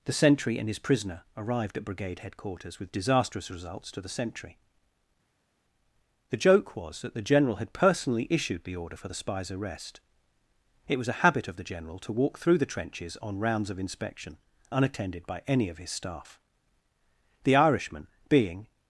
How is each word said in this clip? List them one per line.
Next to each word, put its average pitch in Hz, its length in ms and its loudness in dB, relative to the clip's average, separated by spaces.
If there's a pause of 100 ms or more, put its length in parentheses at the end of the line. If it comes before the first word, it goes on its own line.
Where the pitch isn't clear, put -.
The 131 80 -2
sentry 139 440 4
and 107 100 -4
his 107 120 -6
prisoner 104 440 0 (140)
arrived 110 400 -4
at 107 80 -8
Brigade 95 340 -8
Headquarters 90 600 -12
with 92 120 -12
disastrous 107 600 0
results 90 400 -12
to - 100 -10
the 92 80 -14
sentry. - 480 -8 (1700)
The 120 80 -2
joke 190 380 6
was 82 260 -10
that 107 120 -8
the 113 80 -6
General 139 360 4
had 110 160 -8
personally 135 560 4
issued 127 340 -2
the 90 120 -8
order 85 200 -8
for - 140 -14
the - 60 -10
spy's 95 360 -6
arrest. 95 500 -8 (880)
It 131 100 0
was 120 100 -4
a - 160 -2
habit 165 240 4
of 87 80 -12
the 92 80 -10
General 82 360 -10
to - 120 -10
walk 127 260 0
through 175 200 6
the - 80 4
trenches 87 520 -8
on 101 220 -6
rounds 107 300 0
of 92 100 -6
inspection, - 580 -8 (320)
unattended 104 560 0
by 87 220 -8
any 127 200 2
of 82 100 -10
his 87 120 -14
staff. - 500 -10 (1040)
The 135 120 6
Irishman, 127 520 4 (200)
being 104 400 2 (220)